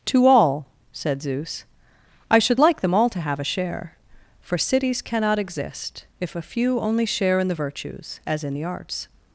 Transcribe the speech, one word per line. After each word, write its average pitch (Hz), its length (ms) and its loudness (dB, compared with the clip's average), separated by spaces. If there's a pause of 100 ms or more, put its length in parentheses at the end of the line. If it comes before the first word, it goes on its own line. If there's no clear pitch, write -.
'To 254 220 4
all,' 151 380 6 (280)
said 139 280 -4
Zeus; 143 420 -6 (680)
'I 226 100 6
should 226 200 2
like 311 240 4
them 175 120 0
all 233 160 4
to 180 100 -6
have 147 200 -4
a 143 40 -4
share; 175 500 -6 (480)
for - 160 -2
cities 262 440 0
cannot 214 380 0
exist, - 680 -8 (140)
if 170 160 -6
a 170 60 -4
few 247 380 -2
only 226 260 0
share 185 340 0
in 185 80 0
the 180 60 0
virtues, - 760 -8
as 151 180 -4
in 139 100 -4
the 143 120 -6
arts. 175 440 -10 (260)